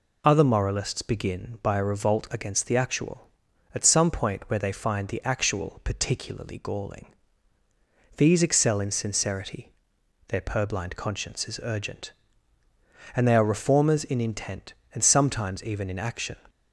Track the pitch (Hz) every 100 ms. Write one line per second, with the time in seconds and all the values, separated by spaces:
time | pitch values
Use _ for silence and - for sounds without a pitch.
0 | _ _ 151 151 143 107 98 101 98 -
1 | - 107 101 90 113 113 110 101 101 98
2 | 107 107 - 113 104 95 - 120 127 -
3 | - - _ _ _ _ _ - - 160
4 | 170 - 110 95 - 110 98 - 110 101
5 | 98 117 131 127 - 101 - - - -
6 | - 127 - 101 - - - 101 101 -
7 | - _ _ _ _ _ _ _ _ _
8 | _ - 147 175 165 - 120 101 101 -
9 | 107 101 107 98 98 - - _ _ _
10 | _ _ - 95 - 113 104 98 87 -
11 | 110 101 - - - 110 120 107 - -
12 | - _ _ _ _ _ _ _ _ _
13 | - - 123 117 107 104 - 143 151 151
14 | - 127 113 104 - 95 - - _ 123
15 | - 143 139 117 98 95 - 104 95 92
16 | 117 - - - - _ _